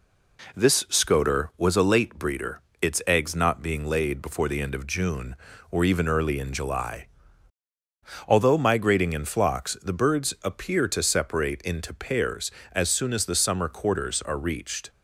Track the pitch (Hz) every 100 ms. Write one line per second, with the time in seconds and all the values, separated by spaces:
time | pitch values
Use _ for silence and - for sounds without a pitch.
0 | _ _ _ - - - 127 - - -
1 | - 82 71 69 76 - 90 92 95 113
2 | 117 71 76 69 62 - _ _ 82 -
3 | - 85 76 82 85 - 80 76 76 80
4 | 76 69 73 - 73 71 69 65 69 76
5 | 90 71 62 60 - - - 87 90 87
6 | 80 80 80 69 67 67 67 67 60 57
7 | - _ - _ _ _ _ _ _ _
8 | - - - 107 127 156 117 113 104 101
9 | 87 78 76 - 92 65 - - 95 90
10 | 127 151 139 - 98 - - 180 113 -
11 | 78 82 78 82 73 71 90 82 - -
12 | - 131 65 - - - - 95 87 -
13 | 131 117 - 82 - 92 85 - 104 98
14 | 65 - - 73 80 76 - - - _